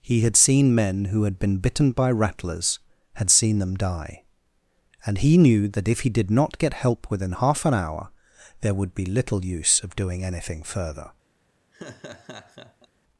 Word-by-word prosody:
He 120 -2 -1
had 115 -3 0
seen 135 +1 +7
men 100 -3 -1
who 105 +2 -2
had 100 -3 -3
been 100 -1 -2
bitten 130 +6 +1
by 130 +1 0
rattlers 90 -6 -2 0.3
had 110 - -6
seen 110 +3 +6
them 95 -1 -4
die. 90 -5 -7 0.8
And 100 -2 -4
he 150 - +5
knew 115 - +5
that 100 0 -6
if 115 - 0
he 130 - -1
did 110 -3 -2
not 140 +7 +1
get 155 -5 -1
help 120 -4 -3
within 95 -3 -5
half 140 - -1
an 155 - +3
hour 80 -8 -5 0.5
there 105 - -1
would 95 -2 -6
be 95 - -6
little 105 -1 -3
use 90 -2 +2
of 100 -4 -15
doing 95 -2 -6
anything 85 -3 -9
further. 80 -5 -9
100 Hz, 170 wpm, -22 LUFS, 90-120 Hz, 0.8 s, seen